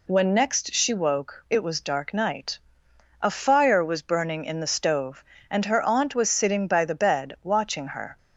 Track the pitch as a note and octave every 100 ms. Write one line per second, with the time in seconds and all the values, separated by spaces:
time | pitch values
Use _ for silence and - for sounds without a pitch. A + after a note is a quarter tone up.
0 | - F#3+ F#3+ G3+ C4+ - - - - G#3+
1 | D#3 C#3+ C#3 - _ A3+ E3+ D#3+ - C#3+
2 | C#3+ G3+ G#3+ C#3 - - _ _ _ _
3 | _ _ G#3 - - C#4 C#4+ G3 D#3+ E3
4 | - E3+ E3 D#3+ D#3 D#3+ D#3 - E3+ D3
5 | C3 - _ - - G#3 G3+ A3+ - A#3+
6 | C#4+ B3 A3 - G#3 G3+ F#3+ F3 E3 D3+
7 | G#3 C#3+ C3+ - F3 G#3+ G#3+ - C#3 B2
8 | G#2+ - _